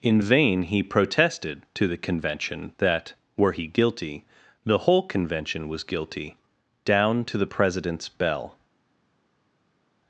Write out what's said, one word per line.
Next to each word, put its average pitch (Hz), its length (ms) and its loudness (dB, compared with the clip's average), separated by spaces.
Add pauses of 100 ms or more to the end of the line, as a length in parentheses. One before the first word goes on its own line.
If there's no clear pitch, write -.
In 110 180 4
vain 104 440 4
he 95 200 0
protested 98 920 0
to 104 120 0
the 87 120 -2
Convention 80 800 -6
that, 85 360 0 (220)
were 98 160 2
he 85 160 -8
guilty, 85 580 -2 (380)
the 104 160 2
whole 185 220 4
Convention 82 680 -4
was 78 160 -6
guilty, 78 540 -8 (480)
"down 107 400 2
to 110 140 -6
the 98 80 0
President's 90 640 -2
bell." 76 500 -4 (1500)